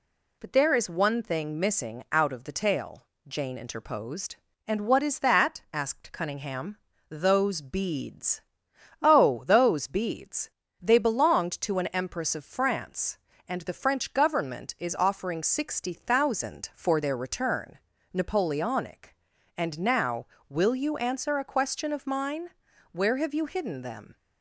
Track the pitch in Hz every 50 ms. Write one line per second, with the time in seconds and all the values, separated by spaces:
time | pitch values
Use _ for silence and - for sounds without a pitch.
0 | _ _ _ _ _ _ _ _ - 190 - 262 285 320 302 247 196 - 165 170
1 | 196 208 226 240 220 - 170 160 151 151 151 156 180 214 202 - 131 113 110 123
2 | - _ - 160 156 139 139 120 127 151 139 - - 208 190 135 104 85 - -
3 | _ _ _ _ _ 143 - 151 139 131 127 113 120 120 - 113 - - 131 104
4 | 110 117 147 196 - - - _ _ _ _ _ _ - 220 208 208 214 254 269
5 | 285 294 269 - - 262 208 180 233 311 - - _ _ - 151 139 - - -
6 | - - - - 170 151 143 139 135 143 135 127 139 196 208 _ _ _ _ _
7 | _ _ 156 151 165 190 196 196 196 202 190 160 143 131 - 196 196 180 160 135
8 | 123 113 101 - - - - - _ _ _ _ _ _ _ _ - - - _
9 | - 302 311 262 196 147 123 117 123 143 196 240 262 240 175 143 - - - 196
10 | 226 220 147 - - _ - - - - _ _ _ _ _ _ 185 185 233 240
11 | 202 226 226 240 285 339 311 202 175 175 - - - - 196 185 180 - - 185
12 | 185 180 - 175 160 - - 156 - _ - - 262 269 202 127 - - - -
13 | - - - _ _ _ _ _ _ - 180 180 165 - 170 - - 262 277 -
14 | - - _ 269 294 320 311 254 156 131 123 113 - - - _ 175 175 175 -
15 | 180 190 196 - - 185 170 165 160 - - - 302 - - - - 180 170 -
16 | _ - 240 262 294 294 214 - - 104 73 71 - - _ - - 180 160 156
17 | 147 143 135 120 127 131 - - 254 247 170 113 - - - - _ _ _ _
18 | _ _ - 180 180 - 208 214 185 160 143 147 165 220 269 233 143 90 - _
19 | - - _ _ _ _ _ _ _ _ _ - 170 165 147 156 180 226 262 233
20 | 151 123 120 117 - _ _ _ _ _ 135 151 180 220 262 254 269 302 302 -
21 | - 247 262 262 - 294 294 277 269 - - 269 269 262 - - - 302 294 277
22 | _ 269 269 269 269 277 294 320 349 339 _ _ _ _ _ _ _ _ - 170
23 | 190 208 254 262 311 294 294 311 320 285 - 370 339 226 147 131 127 123 117 110
24 | 104 - - _ _ _ _ _